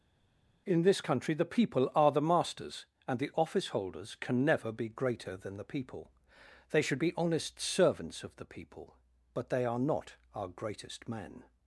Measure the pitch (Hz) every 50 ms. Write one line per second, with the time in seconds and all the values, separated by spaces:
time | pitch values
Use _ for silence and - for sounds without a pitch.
0 | _ _ _ _ _ _ _ _ _ _ _ _ _ - 180 165 165 196 180 -
1 | - - 147 123 - - 160 147 170 - - - 120 - - 131 127 - - 160
2 | 151 147 135 147 143 160 180 165 147 - - - - 76 - - - _ _ _
3 | _ - 135 113 143 - - - 160 - - 202 175 - - 117 98 92 - 78
4 | 98 - - _ - - 127 123 135 156 151 - - 113 110 - 120 110 - -
5 | 131 127 117 - - - 92 95 - 101 98 101 101 - - 143 127 - - 82
6 | 78 - _ _ _ _ - - - - - - _ _ - 156 143 - 147 127
7 | 160 175 - - 170 170 165 151 - - _ - - - - - 180 147 104 -
8 | 85 78 - - - - _ - 92 _ - - 82 _ - 80 73 - _ _
9 | _ _ _ _ _ _ _ 135 123 _ - 127 123 120 117 123 127 151 143 87
10 | - - - _ _ _ - 110 101 90 90 - 117 107 101 - - - - -
11 | - - 113 110 90 67 - - - _ _ _ _